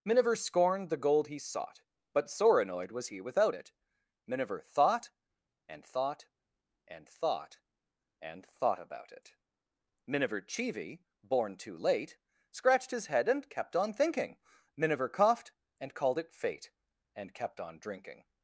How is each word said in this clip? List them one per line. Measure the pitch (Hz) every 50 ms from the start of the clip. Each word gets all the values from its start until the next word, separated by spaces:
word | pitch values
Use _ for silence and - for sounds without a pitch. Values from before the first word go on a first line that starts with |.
| _
Miniver | 196 226 254 247 233 226
scorned | - - - - 175 175 180 185 196 196 160
the | 156
gold | 139 127 143 147 151 147
he | 135 151
sought, | 143 - - - 98 - - - - _ _ _ _ _ _ _
But | 143 147 -
sore | - - 202 226 202 127
annoyed | 101 95 90 90 92 95
was | 110 123 120 -
he | 107 95
without | 95 123 - 190 214 202 -
it; | 90 - - _ _ _ _ _ _ _ _ _ _ _
Miniver | - 123 131 131 98 98 82
thought, | - _ - - 143 180 220 233 - - _ _ _ _ _ _ _ _ _ _ _
and | - 78 76 -
thought, | - - 127 135 139 147 - - _ _ _ _ _ _ _ _ _ _ _ _
and | _ 87 80 76 _
thought, | - _ 165 156 117 76 76 - - _ _ _ _ _ _ _ _ _ _ _ _ _
And | 80 78 82 92 92
thought | _ _ _ 135 117 95 85
about | 85 _ 73 - - -
it. | - - _ - _ _ _ _ _ _ _ _ _ _ _ _ _ _ _
Miniver | - 139 143 139 107 107 98
Cheevy, | 92 - - - 247 247 160 107 80 87 143 170 _ _ _ _
born | _ 98 131 127 113 101 95
too | 92 - 113 90
late, | 80 98 170 170 107 135 - - _ _ _ _ _ _ _
Scratched | - - - 254 262 254 - -
his | 254 233 -
head | - 147 120 -
and | 214 262 285 269 _
kept | - 127 - - -
on | 165 196 220
thinking; | 208 - 285 339 320 - 131 - - _ _ _ - _ _ _ _
Miniver | - 156 156 151 127 131 120
coughed, | - - 202 220 233 - - - _ _ _ _ _ _
and | 135 139 -
called | - 147 131 127
it | 160 165 _
fate, | - - - 107 80 - - - _ _ _ _ _ _ _ _ _
And | 107 101 90 _
kept | - 120 - _ -
on | 90 82 82
drinking. | 80 - 107 98 90 - 87 64 - _ _ _ _